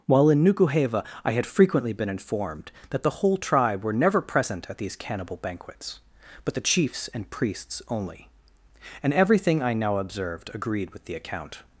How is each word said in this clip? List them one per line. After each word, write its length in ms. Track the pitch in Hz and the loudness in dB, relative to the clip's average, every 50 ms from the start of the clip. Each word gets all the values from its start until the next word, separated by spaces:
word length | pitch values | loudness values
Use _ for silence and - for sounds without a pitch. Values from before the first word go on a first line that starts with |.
| _ | _
While 220 | - 135 135 143 156 | 4 6 6 8 6
in 140 | 151 143 160 | 6 6 6
Nukuheva 600 | 190 196 196 190 147 135 160 139 120 113 104 - - - - - | 4 6 6 2 4 4 0 0 0 0 -4 -4 -6 -18 -4 -4
I 100 | 131 113 | -2 0
had 120 | 120 120 | 0 -2
frequently 480 | - - - 196 190 - 143 123 117 107 | 0 6 6 6 6 6 0 0 -2 -4
been 160 | 104 107 98 | -4 -4 -4
informed 640 | 98 92 - - 117 104 101 85 78 78 - - _ - - - | -4 -6 -6 -4 -4 -4 -4 -6 -8 -10 -14 -18 _ -20 -12 -6
that 140 | - 135 - | -6 -2 -2
the 160 | 147 - - | -2 -2 2
whole 160 | - 196 190 | 0 0 0
tribe 460 | 185 - - 156 139 123 113 104 95 101 | 0 0 2 2 4 4 2 0 -2 -2
were 100 | 110 107 | -2 2
never 280 | 113 151 190 196 190 | 2 2 4 2 2
present 480 | - - - 139 127 - 104 87 - - | -2 0 0 0 0 0 -6 -8 -8 -12
at 80 | 104 | -10
these 180 | - 107 92 - | -8 -8 -8 -8
cannibal 420 | _ - - 113 98 92 95 90 | _ -8 -6 -6 -6 -6 -8 -10
banquets, 640 | - - 92 87 85 - - - _ - - - - _ _ _ - - - - - - | -8 -8 -8 -8 -8 -14 -18 -16 _ -14 -14 -14 -14 _ _ _ -20 -20 -20 -20 -6 -6
but 120 | - - | -4 -4
the 60 | 131 | -2
chiefs 460 | - - - 185 156 120 - - - - | -2 0 2 2 0 0 -2 -8 -12 -10
and 200 | - 117 101 - | -10 -10 -10 -10
priests 540 | - - 135 107 90 - - _ - - - | -4 -2 -2 -2 -2 -6 -12 _ -14 -14 -8
only; 400 | - 120 110 98 87 82 - - - _ _ _ _ _ _ _ _ _ _ - - - - - | -6 -6 -4 -4 -6 -10 -14 -20 -20 _ _ _ _ _ _ _ _ _ _ -20 -20 -16 -4 -2
and 100 | 139 143 | 0 4
everything 480 | 160 190 185 226 190 - 175 160 156 | 4 4 6 4 4 4 2 2 2
I 120 | 131 123 113 | 2 0 0
now 260 | 110 110 104 101 98 | 0 0 0 0 0
observed 500 | 98 92 - 104 95 87 85 80 - - - | -2 -4 -6 -6 -4 -4 -6 -8 -10 -12 -10
agreed 340 | 107 - 113 107 104 92 - | -6 -4 -2 -2 -2 -4 -6
with 160 | - - _ | -8 -16 _
the 80 | - 85 | -10 -10
account. 480 | 80 - - - 85 76 71 - - - _ _ _ | -10 -8 -8 -8 -8 -10 -12 -16 -20 -20 _ _ _